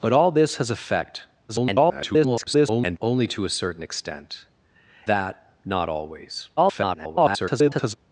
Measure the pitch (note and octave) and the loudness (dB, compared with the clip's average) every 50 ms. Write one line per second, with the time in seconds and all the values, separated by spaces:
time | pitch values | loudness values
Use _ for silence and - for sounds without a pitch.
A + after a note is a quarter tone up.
0 | - A2+ A#2+ C#3+ E3+ F3+ D#3 D3+ D#3 C#3+ - - B2+ A2 A2 - - - G2+ F2 | 2 4 4 4 4 4 4 4 2 2 0 -6 -4 -4 -4 -6 -4 -4 -2 -2
1 | - - - - - _ _ _ _ - A2 A2+ B2 - G2+ C3 D3 E3+ F3 - | -2 -6 -12 -20 -20 _ _ _ _ -6 -4 -2 0 2 4 4 4 4 2 -2
2 | - - - D#3 D3+ C3 A#2+ A2+ - - - D3 D3 C3+ A2 A#2 A#2+ F2+ F2 - | -8 0 2 4 4 4 2 0 -2 0 2 2 4 4 2 0 0 -2 -2 -2
3 | - A#2 B2 B2+ A#2+ - - - G2 F2 - - G2+ F2+ E2+ E2 D#2+ - - - | -2 0 2 0 0 -2 -2 -4 -4 -4 -2 -4 -4 -4 -6 -6 -10 -8 -8 -8
4 | - E2+ D#2 D2 D2 _ - - - _ _ _ _ _ _ _ _ _ _ - | -8 -8 -10 -10 -12 _ -18 -18 -18 _ _ _ _ _ _ _ _ _ _ -10
5 | - - G#2 G2+ F#2+ F#2+ - _ _ _ _ _ _ F#2+ F#2+ F#2 E2+ E2 D#2 D#2 | -2 0 0 0 0 -4 -8 _ _ _ _ _ _ -4 -2 -2 -2 -2 -4 -6
6 | D#2 D#2 D#2 D#2 D#2 - - - - - _ D3 F3 G3 - - G#2 F#2+ F2+ D#2 | -6 -10 -14 -18 -18 -14 -14 -16 -16 -6 _ 2 2 2 2 0 -2 -2 -2 -4
7 | D#2 D#2 D#2 - D#3+ C#3+ G2 - - - - A#2 D3 D3 C#3 D3+ - A2+ G#2 _ | -8 -6 0 2 2 2 2 0 -2 -4 2 2 2 2 2 -2 -4 -4 -6 _
8 | _ _ | _ _